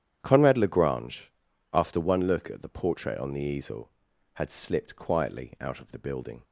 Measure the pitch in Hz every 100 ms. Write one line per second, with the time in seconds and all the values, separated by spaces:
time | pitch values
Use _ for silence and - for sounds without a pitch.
0 | _ _ - 135 147 127 101 90 78 62
1 | 58 - - _ _ _ _ 80 82 87
2 | 82 92 92 85 - - - - 92 -
3 | - 55 67 69 71 71 - 53 58 _
4 | _ _ _ - 78 - - 85 - -
5 | - 82 69 62 64 - 69 62 - -
6 | 69 65 55 58 _